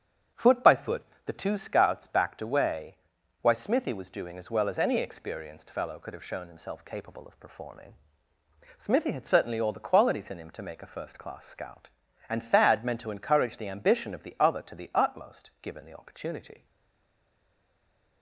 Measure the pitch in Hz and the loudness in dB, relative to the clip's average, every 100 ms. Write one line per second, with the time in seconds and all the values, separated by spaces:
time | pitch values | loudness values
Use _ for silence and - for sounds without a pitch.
0 | _ _ _ - 240 247 185 135 - 87 | _ _ _ 4 6 10 8 8 0 -4
1 | _ _ - - 196 208 - 127 92 92 | _ _ -10 -4 -2 -2 0 4 4 2
2 | - 101 87 - 113 139 117 80 78 _ | -2 -2 -2 -4 -4 0 0 -2 -8 _
3 | _ _ _ _ 120 117 - 247 247 104 | _ _ _ _ 2 2 0 0 0 -6
4 | 92 104 87 90 - 113 101 92 190 233 | -6 -8 -8 -10 -2 0 0 0 0 0
5 | 101 - 104 80 78 80 - - 85 80 | -4 -8 -8 -8 -8 -14 -10 -6 -6 -6
6 | - 87 - 98 87 85 - 82 - 107 | -12 -12 -8 -10 -10 -14 -12 -12 -10 -12
7 | - - - _ - - 76 50 - 110 | -10 -16 -18 _ -20 -14 -14 -14 -20 -20
8 | _ _ _ _ _ _ - - - 262 | _ _ _ _ _ _ -20 -14 0 0
9 | 311 147 - 175 117 113 110 98 - 185 | 2 -6 2 2 4 0 -2 -2 4 4
10 | 240 135 - 90 82 - 95 80 - - | 4 0 -6 -12 -10 -10 -10 -10 -12 -12
11 | 78 - - 69 - - 65 - - _ | -12 -12 -14 -12 -16 -14 -14 -14 -20 _
12 | _ _ - 117 - 202 185 110 123 117 | _ _ -6 -6 2 4 6 4 0 -4
13 | 113 101 - 151 123 - 101 98 175 233 | -6 -8 2 2 2 -4 -8 0 2 2
14 | - 90 - - 156 147 - 85 87 - | 0 -10 -12 0 2 2 -10 -14 -2 0
15 | 277 - - - - _ - 76 78 - | 0 -4 -16 -18 -20 _ -12 -12 -16 -18
16 | - - 165 143 - - _ _ _ _ | -18 -10 -8 -8 -12 -20 _ _ _ _
17 | _ _ _ _ _ _ _ _ _ _ | _ _ _ _ _ _ _ _ _ _
18 | _ _ | _ _